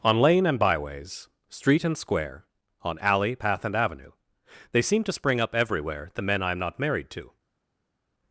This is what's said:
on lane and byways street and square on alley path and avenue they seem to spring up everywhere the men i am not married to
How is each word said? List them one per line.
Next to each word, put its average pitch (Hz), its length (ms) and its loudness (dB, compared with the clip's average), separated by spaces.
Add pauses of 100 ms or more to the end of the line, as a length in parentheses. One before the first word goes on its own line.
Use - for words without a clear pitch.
on 113 160 4
lane 175 280 6
and 143 100 2
byways 80 680 -2 (200)
street - 360 2
and 160 120 -2
square 76 500 -4 (360)
on 85 180 -4
alley 101 360 2
path 101 280 -2
and 101 120 -4
avenue 82 360 -2 (600)
they 120 100 4
seem 214 220 2
to 190 100 -4
spring 127 260 0
up 117 140 -2
everywhere 80 640 -2
the 104 80 -4
men 98 180 0
i 90 100 0
am 90 60 -2
not 90 220 -4
married 127 320 -4
to 65 220 -12 (960)